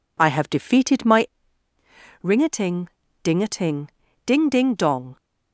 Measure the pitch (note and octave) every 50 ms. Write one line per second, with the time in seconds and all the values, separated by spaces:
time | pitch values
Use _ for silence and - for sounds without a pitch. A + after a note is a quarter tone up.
0 | _ _ _ - E3 D#3 C#3 D#3 D3 - - C#3+ - - B3 C4 B3+ - C#4 A#3+
1 | - A3+ A3 A3 - _ _ _ _ _ _ _ _ _ _ _ _ _ _ -
2 | - - - _ - F3 G3+ A#3+ D#4 D#4+ - - G3+ F3 F3 F3 F3+ - _ _
3 | _ _ _ _ _ E3+ D#3+ F3 G#3 G#3+ - - F#3 D#3+ D3 C#3+ D3 - _ _
4 | _ _ _ _ _ - B3+ D4 D#4+ C#4+ C4 B3 B3+ C4 A#3 - F#3+ D3+ C#3 B2+
5 | B2 B2+ C3 _ _ _ _ _ _ _